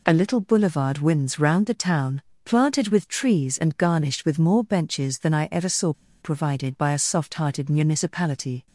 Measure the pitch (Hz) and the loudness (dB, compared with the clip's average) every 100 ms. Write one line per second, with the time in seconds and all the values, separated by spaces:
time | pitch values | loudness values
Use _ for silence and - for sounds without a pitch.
0 | - 165 190 247 190 220 202 151 135 143 | 4 2 2 -2 2 2 2 0 -2 0
1 | 147 156 131 - 147 175 208 226 185 160 | 0 2 -2 0 2 2 0 -2 0 0
2 | 131 139 - - - 233 277 277 208 208 | 0 -6 -10 -20 0 2 2 0 2 0
3 | - - 269 185 131 - 165 - 175 165 | 0 -2 2 2 0 0 -2 0 0 2
4 | 147 - 160 147 160 220 214 196 156 - | 0 -2 -2 2 2 2 2 -2 -2 -4
5 | 135 127 160 151 156 170 180 - 175 147 | -4 -2 0 0 0 -4 -2 -2 -2 -4
6 | _ _ - 147 151 139 135 131 147 143 | _ _ -6 -4 -2 -2 -4 -2 -2 0
7 | - 175 147 - 151 139 139 151 151 151 | -2 -2 -4 -4 -4 -2 -2 2 2 0
8 | 165 - 175 135 135 123 _ | -2 -4 -4 -4 -6 -8 _